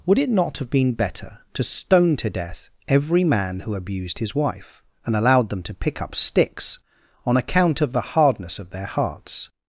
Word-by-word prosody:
Would 195 +4 +3
it 280 0 0
not 190 -7 0
have 135 -5 -7
been 130 -2 +1
better 115 -5 -5
to - - -2
stone 175 -4 +6
to 110 - -1
death 85 -2 -10 0.2
every 155 +6 +2
man 100 - -1
who 105 +2 -7
abused 95 -2 -4
his 110 -2 -2
wife 145 0 -5 0.2
and 115 -2 -2
allowed 125 +1 +3
them 95 -3 -6
to - - -9
pick - - -6
up - - -9
sticks - - +3 0.5
on 125 0 +1
account 160 +3 +1
of 145 - 0
the 125 - -1
hardness 130 - +1
of 95 -3 -14
their 95 +2 -9
hearts? - - -3
125 Hz, 190 wpm, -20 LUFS, 100-155 Hz, 0.5 s, stone